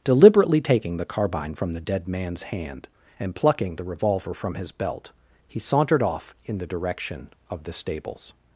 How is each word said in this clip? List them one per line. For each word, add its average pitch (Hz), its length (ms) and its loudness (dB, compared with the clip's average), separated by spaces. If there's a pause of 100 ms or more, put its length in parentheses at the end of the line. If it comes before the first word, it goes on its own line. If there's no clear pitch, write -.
Deliberately 165 580 8
taking 107 360 0
the 85 80 -4
carbine 78 480 -2
from 85 220 -4
the 82 80 -6
dead 90 260 -4
man's 92 360 -6
hand, 73 440 -10 (320)
and 95 160 -6
plucking 95 420 0
the 90 60 -8
revolver 92 520 -2
from 92 200 -6
his 90 160 -8
belt, - 400 -8 (360)
he - 120 -8
sauntered 139 440 2
off 85 320 -4 (100)
in 104 140 -6
the 90 80 -6
direction 87 680 -8 (160)
of 78 140 -10
the 85 100 -10
stables. - 600 -8 (200)